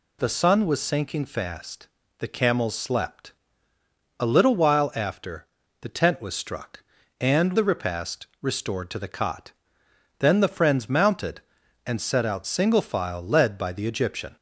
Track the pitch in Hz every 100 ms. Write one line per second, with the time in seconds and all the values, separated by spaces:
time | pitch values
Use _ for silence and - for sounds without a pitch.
0 | _ _ 120 - 175 202 196 139 - 147
1 | 147 156 135 - 90 82 - - - _
2 | _ _ 113 - 123 123 117 - - 120
3 | 82 _ - _ _ _ _ _ _ _
4 | _ _ 117 135 254 208 151 147 147 117
5 | 101 - 92 80 _ _ _ _ - -
6 | 170 - 101 - - 78 - - _ _
7 | _ _ 127 147 185 185 202 175 92 85
8 | 85 - - _ 135 - - 95 90 104
9 | 95 - 98 - - _ _ _ _ _
10 | _ _ 139 202 202 - 160 135 107 139
11 | 202 196 87 - _ _ _ _ - 117
12 | - 131 113 98 - - 208 226 - 101
13 | 90 87 87 151 120 98 92 90 110 110
14 | 117 - - -